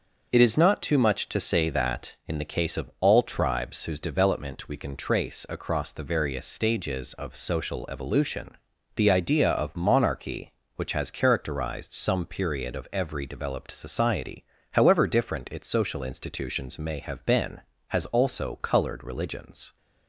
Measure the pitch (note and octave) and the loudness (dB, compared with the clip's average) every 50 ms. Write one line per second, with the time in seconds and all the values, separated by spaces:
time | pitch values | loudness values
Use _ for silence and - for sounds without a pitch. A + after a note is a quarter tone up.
0 | _ _ _ _ _ _ - A#2+ B2 A2+ - D3+ E3 F#3+ G#3 - - - D3+ C3+ | _ _ _ _ _ _ 6 6 6 6 6 4 4 4 4 2 0 0 2 4
1 | A#2+ A2 G2+ - - _ - G2+ F#2 - - E2+ D#2+ D#2+ C2+ C#2 B1+ B1 A#1+ - | 4 4 2 0 -2 _ 0 4 4 6 6 4 2 2 0 0 0 0 -2 -4
2 | - - - _ _ - E2 D2+ D2 - - F2+ E2+ D#2 - - C#2+ - _ _ | -8 -10 -12 _ _ -6 -4 -4 -4 -4 -2 -2 0 0 0 -2 -2 -8 _ _
3 | - G2 G#2+ A#2+ A#2+ - - - E2 C#2 B1 A#1+ A#1+ - - - - - D#2 D2 | 4 6 6 6 4 2 -2 0 0 0 0 -2 -4 -4 -6 -6 -4 -4 -6 -4
4 | - E2 C#2+ F2+ F#2+ G2 F#2 - - C#2 C2+ - - - D2 C#2 - C#2 C2+ - | -4 -4 0 2 2 2 2 0 -4 -8 -10 -10 -10 -10 -10 -8 -8 -10 -8 -8
5 | - - A#2 G2+ D2+ - - - - - E2+ - - - E2+ D#2 D2 - - - | -2 -2 0 0 0 -2 -4 -6 -6 -6 -8 -10 -4 -4 -2 -2 -2 -4 -6 -8
6 | D2 C#2+ E2+ D#2+ D2+ C#2+ C2+ C2 - - - - - A2+ A#2 G#2 - D2 C2 C2 | -4 -2 0 0 0 0 -2 -2 -2 -2 -2 0 0 0 0 -2 -2 -4 -4 -4
7 | C2 - - - C#2 C#2+ - - - - F2 E2 D#2 - D2 B1+ B1 - - C2+ | -4 -4 -6 -6 -8 -6 -4 -4 0 0 0 0 0 -2 -4 -4 -6 -8 -8 -8
8 | C2+ C#2 G#2 C3+ D3+ - - - - - - _ _ _ _ _ _ _ _ - | -4 0 0 2 2 2 -2 -2 -8 -12 -16 _ _ _ _ _ _ _ _ 4
9 | G#2+ G2+ F#2+ F#2 F2 - D3 D#3+ A#2+ E2+ - - D2+ D2 - F2 F2 G2 A#2 C3+ | 4 6 6 4 4 2 2 4 4 2 2 2 -2 -4 -4 -2 2 4 4 4
10 | B2 E2+ C2+ - - - B1 G#1 G1+ - _ _ _ _ _ - E2+ - - D2+ | 4 2 0 -2 -6 -8 -8 -8 -10 -14 _ _ _ _ _ -6 -6 -2 -2 -2
11 | D2 - - - - B2+ A#2+ - - - C#2+ C#2+ B1+ A#1 A1 G#1 - - - - | -2 -2 -2 0 2 2 2 2 0 -4 -4 -2 -2 -4 -4 -8 -8 -4 -2 0
12 | - - G2 F#2 E2+ - - - F#2+ E2 D2+ C2+ B1 B1 A#1+ C2+ - - - G2 | 2 2 2 0 0 -4 -4 -2 -2 -2 0 -2 -4 -4 -6 -8 -10 -6 -4 -4
13 | F#2 D2+ D2+ D2 C#2 C2+ C#2 B1+ D2 C#2 C2+ C2+ - - - - - D2+ - - | -4 -2 -4 -6 -6 -6 -6 -6 -4 -4 -4 -6 -8 -8 -8 -6 -2 0 2 2
14 | A#2 A#2+ G#2+ D#2 C2 - - - _ _ _ _ _ _ - - A#2+ D#3+ F#3+ F3+ | 2 2 2 0 -4 -6 -10 -14 _ _ _ _ _ _ 2 4 6 6 6 6
15 | A#2+ F2 - A#2 - - D#2+ D2+ - - - D#2+ - - - A2+ A2 - - D2+ | 2 2 2 0 0 0 -8 -8 -6 -8 -10 -8 -4 -2 0 0 0 0 -2 -2
16 | C2 C2 C2 - - - - - C#2 B1 - - C2+ C2 - - D#2 D#2+ D2+ C#2 | -4 -4 -4 -6 -6 -6 -6 -6 -4 -4 -4 -4 -2 -4 -4 -4 -2 -4 -4 -6
17 | - - C#2+ C#2+ _ - A#2+ A#2 C2+ G1+ G1+ - _ _ _ _ _ _ - F#2 | -6 -8 -10 -4 _ 0 2 2 0 -4 -8 -16 _ _ _ _ _ _ -2 -2
18 | E2 - - A#2+ C3 C3 - - C#2+ B1+ A#1 - - - - A2 D#2+ C2+ G#1+ - | -2 0 2 2 2 2 0 -2 -2 -4 -4 -6 -4 2 2 2 2 2 -6 -8
19 | - A#1+ B1+ D2 F2 - - - - - - - - - _ _ _ _ _ _ | -8 -6 -4 -4 -4 -4 -6 -10 -10 -6 -4 -4 -4 -4 _ _ _ _ _ _
20 | _ | _